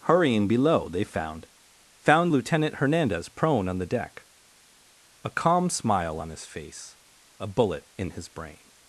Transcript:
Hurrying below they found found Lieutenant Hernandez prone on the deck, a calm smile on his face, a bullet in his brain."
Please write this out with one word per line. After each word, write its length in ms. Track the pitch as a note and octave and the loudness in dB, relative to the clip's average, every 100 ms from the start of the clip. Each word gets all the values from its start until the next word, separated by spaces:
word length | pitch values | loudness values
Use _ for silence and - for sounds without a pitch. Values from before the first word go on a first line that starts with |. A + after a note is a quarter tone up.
Hurrying 420 | - F3 D#3 A2 G2+ | 4 4 4 2 2
below 420 | A#2 D3 C#3+ - | 4 4 2 0
they 140 | F2 | -4
found 440 | G#2 F#2 D#2+ D#2+ - _ _ _ _ _ | -4 -4 -6 -10 -16 _ _ _ _ _
found 340 | - D#3 F3 | 4 4 4
Lieutenant 440 | C#3+ A2+ D#3+ D3+ - | 2 2 0 0 0
Hernandez 520 | C#3 E3 C3+ E2+ - | 0 2 0 -2 -6
prone 400 | - D#3+ C3 F#2 | -2 0 2 0
on 120 | F#2 | -4
the 60 | F2+ | -2
deck, 380 | A#2+ E2 - - _ _ _ _ _ _ _ _ _ | -4 -4 -12 -20 _ _ _ _ _ _ _ _ _
a 60 | - | -8
calm 400 | - E3 F3+ F3+ | -2 2 2 2
smile 500 | - A#2 G2 E2+ D#2 | -2 0 0 0 -6
on 120 | D#2+ | -10
his 160 | D#2 | -12
face, 500 | - E2+ D2+ - - - _ _ _ _ | -14 -14 -14 -16 -20 -20 _ _ _ _
a 60 | G#2+ | -6
bullet 420 | G2 G#2+ D2+ - - | 0 0 -2 -10 -10
in 140 | F2+ | -8
his 180 | - - | -8 -14
brain." 420 | - D#2+ D2+ - _ | -14 -14 -16 -20 _